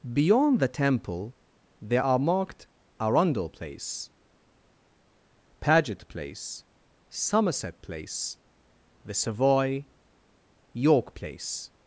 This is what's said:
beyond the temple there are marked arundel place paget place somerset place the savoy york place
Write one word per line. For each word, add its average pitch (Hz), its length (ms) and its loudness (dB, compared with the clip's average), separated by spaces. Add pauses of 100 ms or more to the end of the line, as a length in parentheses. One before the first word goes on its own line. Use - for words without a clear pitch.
beyond 190 580 4
the 135 80 2
temple 123 680 -2 (440)
there 117 220 0
are 131 180 4
marked 180 500 -2 (320)
arundel 113 500 2
place - 600 -12 (1500)
paget 147 480 2
place - 540 -10 (480)
somerset - 720 -2
place - 560 -10 (680)
the 104 80 -10
savoy 135 720 0 (880)
york 135 400 4
place - 600 -12 (140)